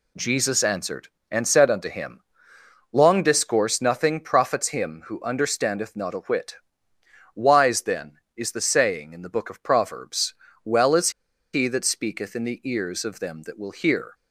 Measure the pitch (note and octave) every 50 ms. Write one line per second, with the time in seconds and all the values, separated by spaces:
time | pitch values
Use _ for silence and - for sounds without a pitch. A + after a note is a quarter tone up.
0 | _ _ _ - - A#2+ B2+ C3+ B2+ C3+ C3 - - G#2 G2+ F2+ - - D2 B1+
1 | - - _ _ _ _ - A2+ - - - D3+ C#3+ B2+ A2 F#2+ F2 E2 - G2+
2 | D2+ B1+ A#1+ _ _ _ _ _ _ _ - - - - _ _ _ _ - C#3+
3 | D3 E3 F#3+ G3 E3 D3+ D3 - - - A#2+ A2 G#2 A2+ - - B2 B2 B2 -
4 | - D#3 D#3 - - - - C3 B2+ - - C#3 - - - B2+ G2 D#2+ D#2+ D#2+
5 | - - A2 - - A#2 B2 C3 C#3+ - - - C3 A2 G2+ G2+ G#2+ - _ G#2
6 | G2 F2+ G2 F#2+ _ - A#2+ F#2+ - - - - _ _ _ _ _ _ _ _
7 | _ _ _ - - _ _ A2 A2+ C#3 C#3+ C#3+ C#3 B2+ A2+ - - - F#2+ D#2
8 | D2+ D2+ D2 _ _ _ _ - A#2 - - A#2 - - - D3+ B2+ G#2+ F#2 D#2
9 | D2 D#2 E2 F2 F2 F2+ F#2 A2+ - - F#2+ - _ - C3+ A#2+ G2+ - - B1+
10 | C2 _ - - - - _ _ - - _ _ _ G#2+ A2+ A#2 B2 C3+ D3+ E3+
11 | F3 - - _ _ _ _ _ _ _ - D3 B2+ B2 A#2+ C3 - - - _
12 | A#2+ A2 F#2 - G#2+ - - A#2+ A#2 A#2+ A#2+ - - C3+ B2 A2 F#2+ F2 F#2 -
13 | - A2 G2 - G2 F2 D#2+ D#2+ D#2+ E2 - - G#2 G2 - - - E3 B2+ F2
14 | A#1+ - - _ _ _